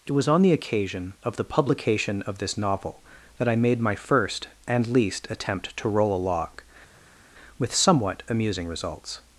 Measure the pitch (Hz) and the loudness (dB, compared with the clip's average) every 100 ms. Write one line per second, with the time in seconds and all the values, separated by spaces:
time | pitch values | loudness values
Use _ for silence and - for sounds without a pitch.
0 | - 143 139 160 190 156 - 110 95 95 | 0 0 4 6 6 4 2 -2 -2 -6
1 | 90 - 120 110 110 - 139 143 - 107 | -10 -8 -6 -4 0 0 2 0 0 0
2 | - 101 104 98 95 - 104 98 - - | -2 -4 -6 -6 -6 -4 -2 -2 -4 -12
3 | - - - - 120 113 120 120 113 101 | -20 -20 -20 -2 0 2 2 2 0 -2
4 | - 135 95 - - - - 120 113 123 | 2 2 2 -6 -12 -14 -2 0 2 2
5 | 101 - - 107 - 95 - - 113 104 | 2 -4 -10 -6 -4 -4 -6 -6 -2 2
6 | 104 95 92 87 - - - - - - | 2 0 0 -2 -4 -10 -20 -20 -20 -20
7 | - - - - - - 123 - - 156 | -20 -20 -20 -20 -20 -6 -2 2 4 4
8 | 98 90 - 113 110 92 85 80 90 76 | 2 -6 -4 0 0 -2 -6 -6 -8 -10
9 | - - _ | -14 -16 _